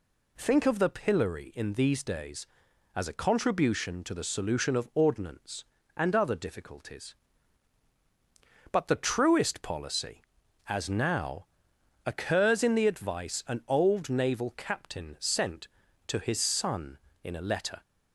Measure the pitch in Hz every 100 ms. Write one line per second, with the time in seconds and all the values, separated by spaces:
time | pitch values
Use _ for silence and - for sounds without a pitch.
0 | _ _ _ - - 285 269 208 180 -
1 | - 196 101 78 71 - 107 104 135 135
2 | - 85 73 76 - _ _ _ _ 92
3 | 82 - - 226 247 185 131 104 - 90
4 | 90 87 78 - 98 120 - 127 120 156
5 | 156 127 87 69 - - - _ _ -
6 | 170 208 185 92 82 - - 71 - 69
7 | - - _ _ _ _ _ _ _ _
8 | _ _ _ _ _ _ - 180 - 139
9 | - - 302 330 - - - 78 71 -
10 | - - _ _ _ _ - 101 95 101
11 | 147 156 71 71 - _ _ _ _ _
12 | - - - 170 208 226 240 226 214 180
13 | 98 87 87 - - 117 - 139 185 202
14 | 156 127 127 120 123 - - 202 - 98
15 | 80 73 - - 135 82 - _ _ _
16 | - 113 - 110 - - 190 104 71 67
17 | _ _ - 85 95 101 - - _ _
18 | _